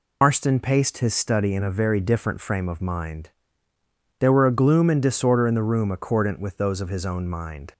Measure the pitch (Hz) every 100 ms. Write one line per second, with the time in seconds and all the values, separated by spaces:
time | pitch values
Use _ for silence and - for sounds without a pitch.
0 | _ _ 139 - 143 131 131 139 135 -
1 | 117 - - 110 101 98 98 95 110 104
2 | 92 117 110 - - 98 90 82 92 87
3 | 80 80 80 _ _ _ _ _ _ _
4 | _ _ 131 135 131 123 135 160 170 147
5 | 131 - 127 123 120 113 110 113 104 92
6 | - 110 104 92 101 - 101 95 90 95
7 | 92 90 90 85 82 76 69